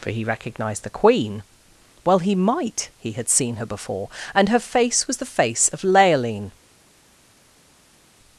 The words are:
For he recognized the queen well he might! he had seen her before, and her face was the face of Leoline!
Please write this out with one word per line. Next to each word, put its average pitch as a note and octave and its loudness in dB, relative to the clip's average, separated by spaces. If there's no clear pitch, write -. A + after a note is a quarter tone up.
For G#2 -6
he A2 -4
recognized A2 -6
the G#2 -10
queen A#2 2
well F#3 4
he F#3 2
might! A3 0
he A2+ -8
had A2 -6
seen A#2+ 0
her A2+ -8
before, G2+ -10
and G3 4
her A#3+ 2
face A#3+ 0
was C4+ -4
the C4+ -8
face - 0
of - -10
Leoline! C#3 4